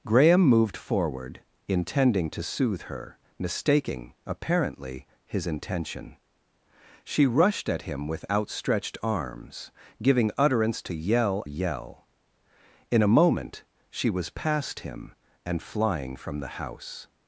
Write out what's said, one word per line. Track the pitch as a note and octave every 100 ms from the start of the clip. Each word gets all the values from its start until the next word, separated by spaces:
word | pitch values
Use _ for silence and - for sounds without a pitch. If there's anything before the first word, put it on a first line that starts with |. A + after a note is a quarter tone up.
Graham | - A#2 D#3 F3+
moved | E3 A2+ A2+ -
forward, | - A2 E2 C2 C2 - _ _ -
intending | F2+ F2 C#3+ C3 G2+ D#2+
to | -
soothe | E2 - B2+ F#2+
her. | - C2 A1+ - _ _
Mistaking, | F2+ - - D3 - C2 A#1+ _
apparently, | - F2+ - F3 G2 C2 C2+ C2 - _
his | _ G2+ E2+
intention, | D2+ - F2+ D#2+ C2 A1 C#2 _ _ _ _ _ _ - -
she | - -
rushed | C#3 A#2+ G3 - -
at | E2+
him | - C#2+ D2
with | D#2+ -
outstretched | G2+ G#2 - - G#2+ - -
arms, | A2 G2+ C2 A#1 A1+ - - _ - _
giving | C3+ B2 A2 -
utterance | C#3+ B2 A2 A2
to | -
yell | D#2+ E2 A#2+ A2 G2
yell. | D2 D2 F2+ C2 A1+ - _ _ _ _ _ _ _ _ _
In | A#2
a | G#2
moment | B2 F3 F#2+ B1 - _ _ _
she | - A#2
was | F2+ -
past | - D#3 D3+ C3+ -
him | C#2 A#1 A1 _ _ _ F2
and | F2
flying | - G#2+ G#2+ D#2+ C2 C2
from | - D2
the | C2+ -
house. | C#2 A1+ - - - _